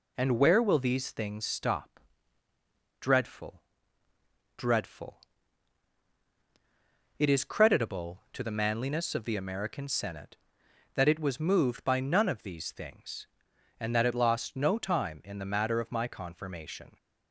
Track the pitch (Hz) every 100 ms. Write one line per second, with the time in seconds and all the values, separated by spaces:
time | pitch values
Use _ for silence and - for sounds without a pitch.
0 | _ - 131 120 143 202 226 151 123 127
1 | - - 104 107 - - 123 85 - _
2 | _ _ _ _ _ _ _ _ _ _
3 | 135 131 123 - - - _ _ _ _
4 | _ _ _ _ _ - 120 113 - -
5 | - - _ _ _ _ _ _ _ _
6 | _ _ _ _ _ _ _ _ _ _
7 | _ _ 147 139 - - 220 170 113 95
8 | 85 90 _ - 110 107 107 110 131 151
9 | - 127 110 104 95 95 107 - 139 -
10 | 98 78 - - _ _ _ _ _ -
11 | 139 156 147 123 160 196 131 117 - 131
12 | 131 175 220 120 101 82 - - 78 -
13 | - - - _ _ _ _ _ 113 117
14 | 120 120 117 117 - 131 147 220 - 165
15 | 92 78 98 101 98 101 110 117 113 117
16 | 123 - 87 90 95 87 80 - - 92
17 | _ _ _